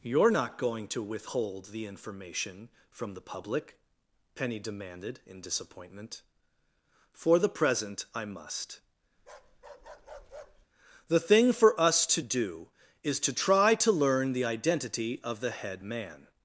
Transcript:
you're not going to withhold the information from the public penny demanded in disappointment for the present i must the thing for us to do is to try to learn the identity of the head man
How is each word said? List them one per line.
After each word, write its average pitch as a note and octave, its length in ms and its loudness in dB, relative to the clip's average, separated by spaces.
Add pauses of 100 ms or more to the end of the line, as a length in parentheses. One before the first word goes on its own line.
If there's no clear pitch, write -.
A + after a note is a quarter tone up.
you're D3+ 280 4
not C3+ 260 0
going A2+ 320 -4
to A#2 140 -6
withhold G2+ 600 -6
the G#2+ 200 -10
information G2 840 -10 (200)
from G#2 240 -10
the F#2 80 -12
public G#2 560 -8 (560)
penny A#2+ 240 -4
demanded G2+ 680 -10
in F#2+ 140 -16
disappointment F2+ 840 -12 (880)
for E3 240 4
the F3 120 2
present A2+ 680 0
i A2 100 -4
must - 540 -10 (2250)
the E3 120 4
thing A3+ 340 6
for - 260 6
us E3 260 6
to - 160 2
do G#2 520 -4 (320)
is C#3+ 180 0
to C3 140 0
try G3 400 4
to A3+ 180 2
learn C3+ 400 2
the B2 120 -2
identity A#2 760 -2
of A#2 180 -6
the B2 100 -2
head F#2+ 340 -8
man G2 460 -10 (160)